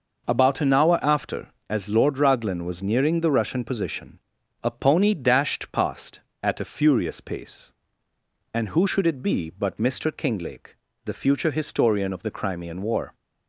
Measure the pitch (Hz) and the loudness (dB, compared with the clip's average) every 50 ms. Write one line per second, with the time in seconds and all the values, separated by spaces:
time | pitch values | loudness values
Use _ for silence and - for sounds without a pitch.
0 | _ _ _ _ _ - 123 117 127 135 139 - 151 135 135 135 156 165 175 - | _ _ _ _ _ -2 2 4 4 4 4 2 2 2 4 4 4 4 2 2
1 | - 147 151 143 - - - 58 - - _ _ _ _ 107 104 95 101 104 110 | 2 0 0 0 0 -6 -8 -8 -8 -12 _ _ _ _ -4 -4 -2 2 2 4
2 | 127 147 143 131 147 139 135 120 110 104 92 87 85 87 90 85 95 98 110 127 | 4 4 2 2 2 2 2 2 0 -4 -4 -2 -4 -4 -4 -4 -2 0 0 2
3 | 139 156 170 170 160 160 143 120 107 - - 127 113 - 131 113 98 82 - - | 2 2 0 2 2 2 2 2 2 0 -4 -6 -4 -4 -4 -4 -4 -4 -6 -10
4 | - 69 82 - _ _ _ _ _ _ _ _ - 117 - _ - 139 151 180 | -12 -14 -20 -20 _ _ _ _ _ _ _ _ -4 -4 -4 _ 2 4 4 6
5 | 208 208 208 156 120 123 123 131 147 - - - - - - 113 95 76 67 - | 4 2 0 2 2 4 4 4 2 0 -4 -6 -8 -4 -2 0 0 0 -2 -8
6 | - - - - _ _ _ _ - 104 - - 98 - - - 143 151 139 110 | -12 -14 -14 -16 _ _ _ _ -2 -2 -2 -2 -6 -8 -4 2 2 4 4 4
7 | 90 80 - - _ - - 65 64 - - - - - _ _ _ _ _ _ | 0 -2 -4 -8 _ -8 -8 -8 -8 -12 -16 -18 -20 -20 _ _ _ _ _ _
8 | _ _ _ _ _ _ _ _ _ _ - 117 113 101 - 156 196 190 - 208 | _ _ _ _ _ _ _ _ _ _ -4 -4 -4 0 2 2 2 2 2 2
9 | 170 165 151 127 131 202 151 104 82 80 - 92 104 95 - - 110 123 - - | 2 0 0 0 -2 -2 -2 -2 -4 -6 -4 -4 -4 -4 -2 0 -2 -2 -2 -2
10 | - 156 - - - 139 113 92 85 78 65 - _ - _ _ _ _ _ _ | -4 -4 -4 -2 -2 -2 -2 -2 -4 -8 -10 -12 _ -20 _ _ _ _ _ _
11 | _ 107 101 - - 135 143 139 - 160 127 156 151 - - - 131 113 107 101 | _ -8 -8 -2 0 0 0 2 0 -2 -2 -2 -6 -2 0 2 2 2 2 2
12 | 98 95 95 92 - 107 - - - 98 92 87 85 85 82 92 98 110 117 95 | 0 -2 -4 -4 -6 -8 -6 -4 -4 -4 -4 -4 -6 -8 -8 -6 -4 -2 -2 -2
13 | 69 - _ _ _ _ _ _ _ | -4 -6 _ _ _ _ _ _ _